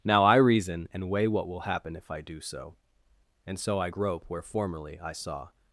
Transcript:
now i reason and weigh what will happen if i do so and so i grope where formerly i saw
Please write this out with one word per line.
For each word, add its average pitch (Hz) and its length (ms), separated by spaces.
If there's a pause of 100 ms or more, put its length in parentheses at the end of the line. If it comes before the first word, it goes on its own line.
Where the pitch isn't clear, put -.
now 104 200
i 104 120
reason 104 560
and 92 200
weigh 101 160
what 107 200
will 90 140
happen 85 340
if - 140
i 78 120
do 78 200
so 76 340 (720)
and 95 120
so 101 200
i 90 100
grope 90 400
where 82 160
formerly 80 560
i 82 140
saw 71 360 (240)